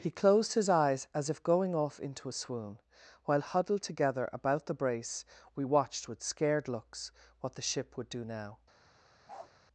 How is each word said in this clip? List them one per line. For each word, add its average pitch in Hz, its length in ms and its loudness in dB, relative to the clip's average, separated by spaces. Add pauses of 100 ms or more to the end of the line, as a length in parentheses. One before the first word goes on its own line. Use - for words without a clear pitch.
He 175 80 -2
closed 202 460 4
his 208 120 4
eyes 151 460 4
as 151 160 -2
if 151 140 -4
going 180 320 2
off 147 240 0
into 139 280 -8
a 123 60 -6
swoon, 110 460 -8 (480)
while 143 160 4
huddled 196 400 0
together 135 500 0
about 139 320 0
the - 80 -6
brace 123 540 -4 (280)
we 139 100 -4
watched 135 440 0
with - 140 -10
scared 151 460 0
looks - 440 -8 (280)
what - 140 -6
the - 140 -6
ship - 300 -6
would 120 100 -8
do 120 160 -8
now. 110 360 -10 (1160)